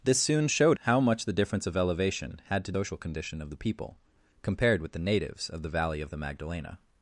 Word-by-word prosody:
This 130 Hz, -1 st, +5 dB
soon 150 Hz, +3 st, +4 dB
showed 150 Hz, +2 st, +6 dB
how 125 Hz, +1 st, +5 dB
much 115 Hz, -3 st, +3 dB
the -, -, -2 dB
difference 100 Hz, 0 st, 0 dB
of -, -, -4 dB
elevation 90 Hz, +1 st, 0 dB
had 100 Hz, -1 st, -1 dB
to 95 Hz, -, -7 dB
social 95 Hz, +2 st, -2 dB
condition 80 Hz, -1 st, -7 dB
of 75 Hz, -, -11 dB
the 75 Hz, -, -12 dB
people, 110 Hz, -1 st, -5 dB, 0.4 s
compared 105 Hz, 0 st, +3 dB
with 80 Hz, -, -10 dB
the -, -, -7 dB
natives 100 Hz, +4 st, -1 dB
of 80 Hz, -, -10 dB
the 85 Hz, -, -7 dB
valley 80 Hz, -1 st, -1 dB
of 75 Hz, -2 st, -7 dB
the -, -, -10 dB
Magdalena. 75 Hz, +2 st, -8 dB
95 Hz, 220 wpm, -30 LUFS, 80-115 Hz, 0.4 s, showed